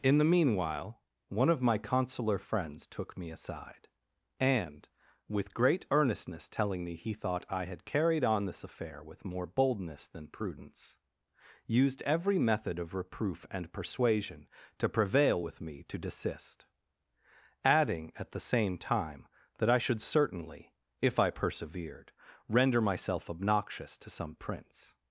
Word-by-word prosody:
In 135 +2 +7
the 150 - +6
meanwhile, 115 - +2 0.3
one 120 +10 +3
of 165 -6 +4
my 120 -3 +4
consular 125 -4 0
friends 80 -8 -4
took - - -8
me 85 -3 -7
aside, 80 - -10 0.5
and, 105 - +1 0.4
with 100 -2 -2
great 130 +10 +3
earnestness 120 - +1
telling 100 -4 -1
me 85 -1 -6
he 105 +7 -5
thought 95 -2 -3
I 90 - -3
had 90 -2 -10
carried 160 0 +2
on 110 -4 +3
this 90 - -8
affair 80 -2 -10
with 80 +5 -16
more 90 -1 -4
boldness 95 - -1
than 75 -1 -13
prudence, - - -9 0.7
used 130 +3 +3
every 175 +6 +2
method 110 -6 +1
of 85 +1 -6
reproof 95 -1 -4
and 90 -3 -6
persuasion 105 - 0 0.3
to - - +2
prevail 110 -2 +4
with 85 - -7
me 75 -3 -10
to - - -5
desist; - - -5 1.0
adding 80 -1 +4
at - - -9
the - - -5
same 105 -7 +2
time - - -2 0.3
that 110 - +2
I 125 0 +7
should 120 -1 0
certainly, 85 - 0 0.3
if - - +3
I - - +5
persevered, 85 0 -5 0.4
render 125 +1 +5
myself 100 -4 -1
obnoxious 100 +5 -1
to - - -13
some - - -6
prince. - - -9
105 Hz, 145 wpm, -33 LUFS, 85-125 Hz, 1.0 s, In